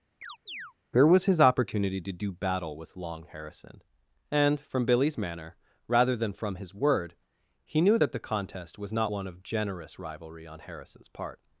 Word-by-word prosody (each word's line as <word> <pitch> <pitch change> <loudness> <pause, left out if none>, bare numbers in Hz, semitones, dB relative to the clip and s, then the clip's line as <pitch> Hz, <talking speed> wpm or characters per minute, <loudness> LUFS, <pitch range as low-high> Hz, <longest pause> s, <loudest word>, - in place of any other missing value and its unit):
Here 130 +4 +8
was 185 +2 +7
his 185 -5 +3
opportunity 105 -8 +4
to 95 +2 -6
do 100 +3 -4
battle 95 -4 -3
with 80 0 -14
long 85 -2 -9
Harrison; 75 0 -13 0.5
and 145 -1 +3
from 130 -4 -2
Billy's 130 +5 +3
manner, 85 -2 -6 0.3
rather 125 +1 +4
than 110 -3 -2
from 100 -1 -5
his 95 -1 -11
word, 100 - 0 0.5
he 155 - 0
knew 210 +6 +6
that 230 - +3
the - - -5
contest 95 -4 -6
was 100 -1 -8
not 110 -1 0
one 100 -2 -4
of 90 0 -12
generous 100 -6 -5
rivalry 80 +1 -11
on 80 +1 -14
Harrison's - - -14
part. - - -10
100 Hz, 170 wpm, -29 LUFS, 85-125 Hz, 0.5 s, Here